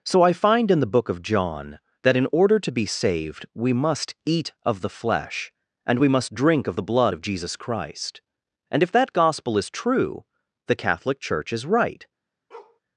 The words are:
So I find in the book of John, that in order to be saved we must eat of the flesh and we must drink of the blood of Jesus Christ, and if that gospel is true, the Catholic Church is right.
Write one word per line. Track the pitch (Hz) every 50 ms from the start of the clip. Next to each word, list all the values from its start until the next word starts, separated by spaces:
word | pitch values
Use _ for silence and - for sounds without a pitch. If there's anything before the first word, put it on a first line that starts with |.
| _
So | - - 185 175
I | 180 175
find | - - 208 220 240 240 190
in | 190 151
the | 131
book | 104 98 123 - -
of | 92 87
John, | 85 95 107 101 92 87 78 76 71 73 73 - _ _ _ _ -
that | 127 127
in | 127 131 -
order | - 160 190 202 214 214
to | - 165
be | 123 120 104
saved | 95 - - - 104 87 80 78 78 76 - 80 _ _
we | - 117 127 123
must | 120 143 160 151 - - - - _ _
eat | 147 165 165 143 - _ _ _
of | - 110 92
the | 90 98
flesh | - - - 113 101 80 73 - - - - - _ _ _ _ _ _ _
and | - 120
we | 120 147
must | 139 135 131 120 - 107
drink | 101 131 160 165 139 104
of | 104 87
the | 107 95
blood | 92 113 127 123 107
of | 90 78
Jesus | 82 104 98 87 85 85 -
Christ, | - - - 117 104 80 73 - - - - _ - _ _ _ _ _ _ _ _ _ _
and | - 143
if | 180 175
that | - 240 262 247
gospel | - 185 165 160 147 - _ 123 110 101
is | 92 -
true, | - - - 240 262 226 117 71 - - - _ _ _ _ _ _ _ _
the | - 123
Catholic | - - 104 85 85 - 127 139 _
Church | - - - 78 73 -
is | 113 113 120
right. | 156 214 240 196 - - - - _ _ _ _ _ _ _ _ _ - - - _ _ _ _ _ _